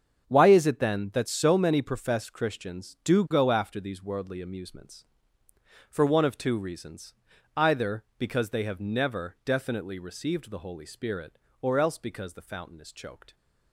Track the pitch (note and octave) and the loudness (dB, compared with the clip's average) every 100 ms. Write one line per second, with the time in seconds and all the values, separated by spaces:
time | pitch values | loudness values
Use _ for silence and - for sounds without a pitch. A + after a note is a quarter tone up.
0 | _ _ _ C3 F3+ F#3+ D3+ B2+ A#2 G2+ | _ _ _ 8 10 8 6 0 0 0
1 | G2+ B2 A2+ - D3+ F#3 F3+ D3+ C3+ B2+ | -2 -2 -2 2 4 4 4 2 0 -6
2 | - A#2 - - A#2 - F#2+ F2+ F2+ - | -2 -2 -4 -6 -6 -4 -12 -12 -14 -8
3 | - F#3+ F3 D#3 B2+ A2+ G2 G#2+ G2 F#2 | 2 4 4 2 4 2 0 -8 -8 -10
4 | G2 G2 F#2+ F#2 F2+ F#2 F2+ - - - | -6 -6 -6 -10 -10 -10 -12 -18 -20 -20
5 | _ _ _ _ _ _ _ - _ - | _ _ _ _ _ _ _ -20 _ 0
6 | D3 D#3 D3+ - C3+ A2+ F#2+ E2+ - E2 | 4 4 2 0 -2 -2 -4 -10 -14 -18
7 | - _ _ _ _ - D#3+ C#3+ G#2 A2 | -20 _ _ _ _ 2 2 2 -2 -4
8 | _ _ A#2 C3 A2 A2+ G#2+ F#2 G2+ A2+ | _ _ -2 -2 -2 -4 -4 -6 -4 -2
9 | C#3 G#2+ F2 _ - C3 - A#2 F2+ F#2+ | -2 -4 -10 _ -2 -2 -2 -6 -6 -10
10 | F2+ - C#3+ E3+ B2 G2 F#2 E2+ D#2 - | -12 -8 -4 -4 -6 -12 -10 -12 -14 -8
11 | A#2 F#2+ D2+ _ _ _ C3 C3 D#3+ - | -6 -6 -8 _ _ _ 0 2 0 -2
12 | A#2 - F#2 F2 - F#2+ F2 E2 D2+ - | -10 -10 -12 -14 -12 -12 -12 -18 -20 -16
13 | - - - _ _ _ _ | -18 -18 -20 _ _ _ _